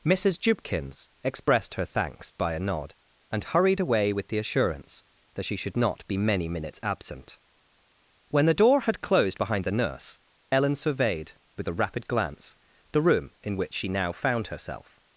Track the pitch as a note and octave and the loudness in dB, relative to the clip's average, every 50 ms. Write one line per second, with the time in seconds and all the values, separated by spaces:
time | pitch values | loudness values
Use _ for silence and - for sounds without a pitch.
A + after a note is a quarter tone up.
0 | _ D3+ F#3 F#3 - G3+ F3 - - A3+ A3 - _ - - D#2+ C#2+ C2+ - - | _ 2 2 4 2 0 0 2 2 0 0 0 _ -4 -4 -4 -4 -6 -10 -12
1 | - _ _ _ - C3+ - - _ - C3 A2 - - - - F2+ - - A2 | -14 _ _ _ -6 -4 -4 -2 _ 2 2 2 2 -2 -4 -4 -6 -2 -2 -2
2 | F#2 C#2+ - - - - _ - F2+ E2+ E2 D#2+ F#2 G2+ F2+ D#2 C#2+ D#2 - _ | -2 -2 -6 -12 -16 -16 _ -2 -2 -2 -2 -2 -2 -2 -2 -4 -6 -10 -16 _
3 | _ _ _ _ _ _ - G#2+ - - - E3+ F#3 F#3+ F#3+ F#3 F#3 C#3 A#2+ G#2+ | _ _ _ _ _ _ -6 -6 -4 0 2 2 4 4 2 2 2 2 2 2
4 | G#2 G#2 G2+ G2 F#2+ - A2 G#2+ G#2+ - - C3+ A#2 F#2 D2+ C#2+ - - - - | 4 2 0 -2 -4 -2 -4 -4 -2 0 0 2 2 2 0 -4 -8 -12 -14 -14
5 | _ _ _ _ _ _ _ - G2 - G#2 F#2+ - G2+ - A#2+ A#2+ G#2 - - | _ _ _ _ _ _ _ -8 -4 -4 -4 -4 -4 -4 0 2 2 2 0 -4
6 | - - G2+ F#2+ G#2 A2 G#2 F#2 E2+ E2 F2 E2 D#2 D2+ - - - G#2 G2 _ | -4 -2 0 0 2 2 2 0 0 -2 -4 -4 -6 -6 -8 -6 -4 -4 -4 _
7 | - - - C2 - - - _ _ _ _ _ _ _ _ _ _ _ _ _ | -8 -12 -10 -12 -14 -18 -20 _ _ _ _ _ _ _ _ _ _ _ _ _
8 | _ _ _ _ _ _ - D3 D3+ E3 D#3+ F#3+ G#3 A#3+ C#4 C#4 - A#3 G#3 - | _ _ _ _ _ _ 2 4 4 4 6 6 6 6 6 6 4 0 -2 -2
9 | - - G3 E3 A2 F#2+ - - G#2 G2 A2 G2 F2+ F#2+ G2 A#2 A#2+ D#2 C2 - | 0 2 4 4 4 4 0 -2 -2 -2 0 0 0 0 0 0 0 0 -2 -8
10 | - - - _ _ _ _ _ _ _ B2+ C3+ C#3 C#3+ C#3+ C#3 - D#3 C#3 C3 | -12 -14 -14 _ _ _ _ _ _ _ 2 2 2 2 0 0 -2 -4 0 2
11 | B2+ A2 F2+ D#2 D#2 - - _ _ _ _ - F#2 F#2+ E2+ F#2+ G#2+ G2+ - B2 | 0 0 0 -2 -6 -10 -16 _ _ _ _ -6 -4 -4 0 0 -2 -2 -2 -8
12 | - - B2 A#2 G2 D2 D2 - - - - _ _ _ _ _ _ _ - D3+ | -4 -2 0 0 0 -2 -6 -10 -14 -16 -16 _ _ _ _ _ _ _ 0 2
13 | D#3 F3 C#3 F2+ C#2+ - _ _ - G#2+ G2+ F#2 F2+ - - - - F#2+ F#2+ G2 | 4 4 4 4 0 -6 _ _ -6 -4 -2 -2 -2 -4 -4 -6 -4 -2 0 0
14 | F#2 F2 F2 - - C3+ B2 A#2 G#2+ - - - - - C2+ - - - _ _ | 0 -2 -4 -2 -2 -2 0 -2 -4 -6 -8 -10 -8 -10 -10 -12 -14 -20 _ _
15 | _ _ _ | _ _ _